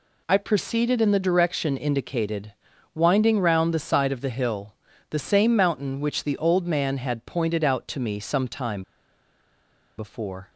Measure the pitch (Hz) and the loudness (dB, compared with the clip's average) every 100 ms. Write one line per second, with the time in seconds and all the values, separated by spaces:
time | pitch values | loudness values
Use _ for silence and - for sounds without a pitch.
0 | _ _ - 196 - 208 - 226 233 247 | _ _ 0 0 2 0 0 -2 0 2
1 | 214 202 185 175 170 - 156 135 147 139 | 2 2 2 2 2 0 -2 -2 0 -2
2 | - 131 104 104 104 _ _ _ _ 160 | -2 -2 -2 -4 -8 _ _ _ _ 0
3 | 165 202 220 220 175 165 165 160 - 151 | 4 4 4 2 2 2 2 0 0 0
4 | 139 127 135 117 123 104 101 _ _ _ | 0 -2 -4 -2 -2 -2 -8 _ _ _
5 | _ 151 - 202 226 226 180 156 139 135 | _ -6 2 2 4 4 2 0 -4 -2
6 | 147 - - 135 165 185 175 151 135 139 | -4 -2 -4 0 2 2 0 -2 0 -2
7 | 131 117 - 175 165 160 151 131 - 143 | -4 -6 -4 -2 0 0 0 0 -4 -4
8 | 117 104 - 139 131 - 123 101 95 _ | -4 -4 -4 -4 -4 -4 -6 -4 -8 _
9 | _ _ _ _ _ _ _ _ _ - | _ _ _ _ _ _ _ _ _ -12
10 | 104 - 104 92 95 | -12 -8 -8 -8 -12